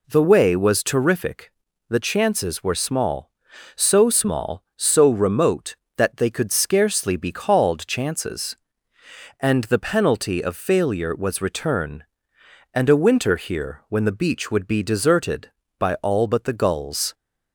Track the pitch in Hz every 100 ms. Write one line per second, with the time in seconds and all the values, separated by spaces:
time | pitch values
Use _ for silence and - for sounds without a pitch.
0 | _ 151 160 196 104 90 101 104 - 135
1 | 139 180 - - - _ _ _ _ 117
2 | - 202 220 214 92 - 95 85 - 131
3 | 107 69 - _ _ - - - - 196
4 | 233 226 - 73 - 87 _ _ - -
5 | 147 107 101 107 160 80 - - _ -
6 | 113 - 120 - 107 - - 190 208 -
7 | 101 90 90 - - 196 98 82 - -
8 | 139 165 - - - - _ _ _ _
9 | - - - _ 135 131 113 123 - 214
10 | 196 110 - 87 - 90 - 185 160 95
11 | 82 - 95 - 95 - 165 113 76 78
12 | - _ _ _ - - _ 127 131 147
13 | 190 254 - 87 - 82 69 71 _ 107
14 | 107 101 175 - - 107 95 107 98 104
15 | 147 170 - 71 - _ _ _ 95 -
16 | 101 101 113 117 - 113 101 78 71 73
17 | - _ _ _ _